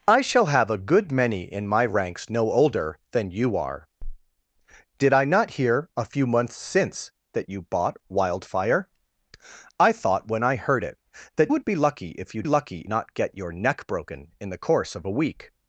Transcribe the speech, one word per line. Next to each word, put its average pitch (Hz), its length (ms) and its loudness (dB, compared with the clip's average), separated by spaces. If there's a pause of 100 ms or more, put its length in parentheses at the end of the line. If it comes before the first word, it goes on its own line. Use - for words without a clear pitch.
I 233 140 6
shall 240 260 2
have 127 240 4
a 107 80 0
good 156 320 2
many 120 320 0
in 101 240 -6
my 107 180 4
ranks 95 420 -2
no 110 240 0
older 104 460 2 (140)
than 107 180 -2
you 107 260 -2
are. 71 320 -6 (1080)
Did 135 160 4
I 135 120 4
not 185 340 0
hear 127 360 0
a 117 100 -2
few 139 200 -2
months 120 300 0
since - 560 -2 (220)
that - 160 -4
you 95 120 -8
bought 90 360 -4 (120)
Wildfire? 95 800 -2 (880)
I 208 120 6
thought 98 380 0
when 110 120 0
I 127 140 2
heard 120 280 0
it; 76 140 -10 (380)
that - 180 4
would 277 140 0
be 208 120 -2
lucky 143 420 -2
if - 160 -12
you 110 120 -6
lucky 143 400 -2
not 107 280 -4
get - 220 -4
your 90 140 -8
neck 104 380 -4
broken 80 500 -8
in 101 120 -10
the 92 120 -10
course 143 320 0
of 85 100 -12
a 95 60 -4
week. 131 400 -4 (180)